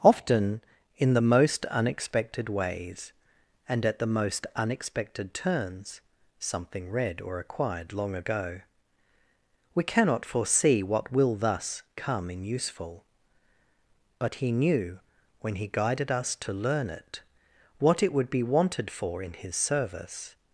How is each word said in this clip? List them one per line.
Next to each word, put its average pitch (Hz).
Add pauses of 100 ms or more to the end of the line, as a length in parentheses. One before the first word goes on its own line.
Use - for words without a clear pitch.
Often, 110 (360)
in 131
the 120
most 123
unexpected 113
ways, 90 (560)
and 117
at 107
the 117
most 107
unexpected 110
turns, 101 (380)
something 90
read 98
or 92
acquired 87
long 101
ago. 92 (1120)
We 175
cannot 175
foresee 117
what 104
will 127
thus 101 (140)
'come 92
in 92
useful'; 92 (1120)
but -
He 127
knew, 117 (420)
when 107
He 101
guided 117
us 127
to -
learn 120
it, - (560)
what 165
it 190
would 131
be 123
wanted 139
for 90
in 87
His 92
service. 101 (200)